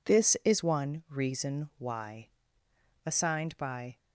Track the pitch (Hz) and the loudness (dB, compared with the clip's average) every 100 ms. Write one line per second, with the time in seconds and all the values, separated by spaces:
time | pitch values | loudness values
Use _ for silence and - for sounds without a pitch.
0 | - 214 220 - - 214 165 151 139 156 | 6 4 6 2 2 2 2 0 -2 -6
1 | _ 139 135 127 139 143 147 _ 123 113 | _ -4 -2 -2 -4 -4 -8 _ -6 -6
2 | 107 110 113 _ _ _ _ _ _ _ | -8 -14 -20 _ _ _ _ _ _ _
3 | 160 147 170 156 160 - 139 123 123 - | -4 0 0 0 -4 -6 -8 -6 -10 -16
4 | _ | _